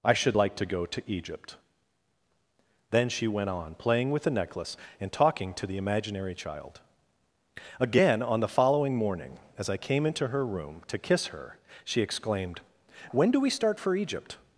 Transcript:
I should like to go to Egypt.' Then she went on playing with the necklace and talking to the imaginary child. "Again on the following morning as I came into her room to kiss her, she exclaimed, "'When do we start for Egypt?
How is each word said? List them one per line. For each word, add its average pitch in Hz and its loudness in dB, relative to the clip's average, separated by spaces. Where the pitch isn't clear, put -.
I 117 6
should 117 2
like 101 4
to 104 -2
go 90 -2
to - -8
Egypt.' 85 -8
Then 120 4
she 117 -2
went 104 -2
on 82 -6
playing 120 2
with 147 0
the 165 0
necklace 90 -4
and 98 -6
talking 139 2
to - -6
the 95 -4
imaginary 101 -2
child. - -12
"Again 123 4
on 117 2
the 107 2
following 135 4
morning 92 -2
as 101 -4
I 98 -2
came 139 0
into 147 -2
her 131 -2
room 82 -6
to - -6
kiss - 0
her, - -14
she - 0
exclaimed, 98 -4
"'When 160 6
do 277 4
we 269 2
start 214 0
for 185 0
Egypt? - -6